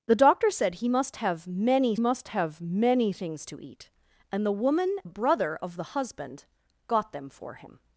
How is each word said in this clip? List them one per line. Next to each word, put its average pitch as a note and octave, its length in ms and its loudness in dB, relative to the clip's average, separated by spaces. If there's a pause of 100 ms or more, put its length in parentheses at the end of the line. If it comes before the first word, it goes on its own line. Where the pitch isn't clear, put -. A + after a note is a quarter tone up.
The A3+ 80 6
doctor C4+ 340 6
said F#3 260 -2
he A#3+ 140 -2
must B3+ 280 0
have F3 300 -2
many A3+ 520 2
must A#3+ 300 0
have E3+ 320 -2
many G#3+ 520 2
things D#3+ 340 -8
to - 140 -14
eat, - 300 -18 (420)
and G#3 140 -2
the G#3 60 2
woman D#4 500 2
the - 40 -20
brother G3+ 560 0
of F3 140 -8
the E3+ 80 -6
husband D3+ 640 -8 (420)
got G#3+ 240 0
them C#3 180 -10
for - 240 -14
him. - 260 -20 (160)